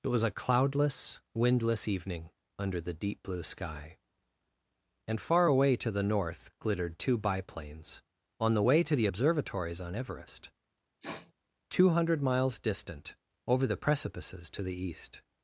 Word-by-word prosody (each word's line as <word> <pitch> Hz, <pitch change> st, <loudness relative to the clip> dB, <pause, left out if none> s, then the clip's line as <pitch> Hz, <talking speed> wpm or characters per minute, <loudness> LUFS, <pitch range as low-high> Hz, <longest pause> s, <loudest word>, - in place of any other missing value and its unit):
It -, -, -2 dB
was 120 Hz, -2 st, +2 dB
a 115 Hz, -, +2 dB
cloudless, 135 Hz, +5 st, +1 dB, 0.2 s
windless 115 Hz, -1 st, +2 dB
evening 90 Hz, -4 st, -4 dB, 0.3 s
under 95 Hz, -3 st, -3 dB
the 90 Hz, +2 st, -6 dB
deep 100 Hz, +6 st, -5 dB
blue 90 Hz, -2 st, -6 dB
sky, 80 Hz, -3 st, -4 dB, 1.1 s
and 110 Hz, -1 st, -3 dB
far 175 Hz, -, +4 dB
away 135 Hz, -4 st, +5 dB
to 115 Hz, -1 st, -2 dB
the 100 Hz, 0 st, -1 dB
north 100 Hz, -6 st, -2 dB
glittered 90 Hz, -6 st, -3 dB
two 125 Hz, -3 st, +1 dB
biplanes 85 Hz, -7 st, -5 dB, 0.4 s
on 115 Hz, 0 st, +3 dB
the 105 Hz, -, +3 dB
way 150 Hz, +10 st, +5 dB
to 155 Hz, -, +2 dB
the 115 Hz, -6 st, +3 dB
observatories 100 Hz, -, 0 dB
on 90 Hz, +1 st, -7 dB
Everest, 130 Hz, +3 st, -9 dB, 1.2 s
two 185 Hz, 0 st, +6 dB
hundred 165 Hz, -2 st, +2 dB
miles 130 Hz, -1 st, +1 dB
distant 90 Hz, -8 st, -3 dB, 0.3 s
over 130 Hz, +2 st, +3 dB
the -, -, 0 dB
precipices 95 Hz, -, -1 dB
to -, -, -6 dB
the 95 Hz, -1 st, -4 dB
east. 90 Hz, -2 st, -8 dB
105 Hz, 150 wpm, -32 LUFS, 90-130 Hz, 1.2 s, two